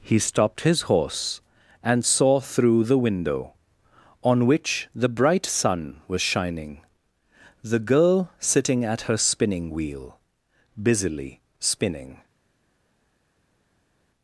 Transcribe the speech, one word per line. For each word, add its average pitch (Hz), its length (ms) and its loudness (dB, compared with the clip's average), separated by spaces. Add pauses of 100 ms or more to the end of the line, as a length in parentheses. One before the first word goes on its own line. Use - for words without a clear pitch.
He 113 180 2
stopped - 420 0
his 160 220 0
horse, - 580 -2 (420)
and 120 200 0
saw 135 360 2
through 117 460 2
the 131 120 2
window, 87 560 -2 (720)
on 123 240 2
which - 480 0
the 120 140 0
bright 143 360 0
sun 80 640 -4
was 92 140 -2
shining, 80 600 -4 (800)
the 113 180 0
girl 170 600 4
sitting 127 460 0
at 110 160 -2
her 113 160 -2
spinning 87 560 -2
wheel, 71 480 -8 (580)
busily 92 640 -2 (180)
spinning. 67 600 -6 (2000)